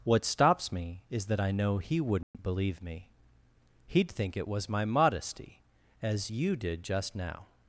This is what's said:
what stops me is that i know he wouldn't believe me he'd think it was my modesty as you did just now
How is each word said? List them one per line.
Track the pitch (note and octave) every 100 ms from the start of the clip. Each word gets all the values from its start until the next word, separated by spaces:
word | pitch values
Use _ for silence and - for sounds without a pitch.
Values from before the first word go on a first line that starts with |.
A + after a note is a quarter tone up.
what | - A2+
stops | - - D3 F3+ -
me | F2+ E2+ F2 _
is | A#2+
that | G2 G#2
i | G2
know | G2 G2+ G2+
he | - E3
wouldn't | C3+ G2 - -
believe | F#2+ F#2 G2 E2+
me | E2+ D#2+ - _ _ _ _ _ _ _
he'd | - F3 F#3
think | - G2
it | G2 F2+
was | G#2 G2+
my | G#2
modesty | G#2+ B2+ D#3 F2+ - - - - _ _ _ _
as | A2+ G#2+ F#2+
you | A2 F3+ E3
did | F2+ E2
just | F2 G2 - G2+
now | F2+ - - _